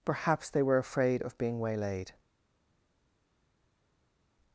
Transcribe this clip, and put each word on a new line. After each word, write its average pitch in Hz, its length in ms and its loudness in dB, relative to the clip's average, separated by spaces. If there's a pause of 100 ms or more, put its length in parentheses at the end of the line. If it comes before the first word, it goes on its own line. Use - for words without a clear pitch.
Perhaps - 460 0
they 143 140 2
were 135 160 4
afraid 127 440 0
of - 160 -8
being 120 220 -2
waylaid." 104 540 -4 (2500)